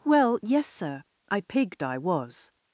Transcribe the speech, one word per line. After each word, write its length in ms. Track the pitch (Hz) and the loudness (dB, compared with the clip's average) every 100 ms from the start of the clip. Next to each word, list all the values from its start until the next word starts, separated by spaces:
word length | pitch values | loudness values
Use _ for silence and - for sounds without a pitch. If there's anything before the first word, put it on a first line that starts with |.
"Well, 360 | 294 294 247 233 | 6 4 4 2
yes, 260 | 214 285 285 | 2 0 0
sir, 360 | - 160 139 - _ _ | -8 -8 -8 -14 _ _
I 120 | 202 | -4
pigged 420 | - 262 226 - | -2 -2 -2 -2
I 160 | 135 127 | -6 -4
was." 540 | 165 165 120 - - _ _ | -2 -2 -4 -14 -18 _ _